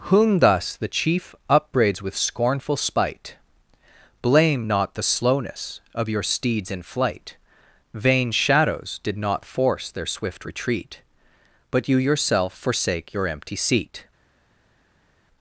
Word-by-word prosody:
Whom 205 0 +5
thus 95 - +4
the - - -5
chief 175 +3 -1 0.2
upbraids 125 -10 +3
with 95 -1 -7
scornful 135 +4 0
spite: - - -2 0.9
"Blame 140 -2 +4
not 100 -3 0
the - - -6
slowness 125 +1 0
of 115 -1 -3
your 105 -2 -2
steeds 110 -2 -1
in 90 -2 -6
flight; - - -4 0.6
Vain 125 +2 +2
shadows 110 - +2
did 105 -1 -4
not 100 -1 -3
force 130 0 -1
their - - -8
swift - - -5
retreat; - - -5 0.7
But 125 - 0
you 130 -1 +4
yourself 130 - +2
forsake 80 - -2
your 95 -2 -1
empty 75 -3 -8
seat." - - -1
120 Hz, 125 wpm, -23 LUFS, 100-140 Hz, 0.9 s, Whom